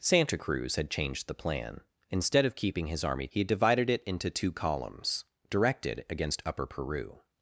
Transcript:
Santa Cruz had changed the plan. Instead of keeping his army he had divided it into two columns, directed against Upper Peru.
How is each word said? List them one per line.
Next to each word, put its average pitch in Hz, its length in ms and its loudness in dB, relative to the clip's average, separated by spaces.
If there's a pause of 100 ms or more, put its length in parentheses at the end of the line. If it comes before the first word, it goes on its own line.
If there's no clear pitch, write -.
Santa 165 320 4
Cruz 65 420 -2
had 76 120 -2
changed 69 380 -4
the - 80 -6
plan. - 460 -4 (280)
Instead 113 340 4
of 131 120 0
keeping 87 320 -2
his 78 160 -4
army 67 260 -2
he 101 120 -2
had 95 60 2
divided 113 420 4
it 123 160 2
into 92 260 -2
two 92 220 -2
columns, 67 720 -4 (240)
directed 104 600 0
against 76 360 -2
Upper 71 200 -2
Peru. 67 540 -6 (220)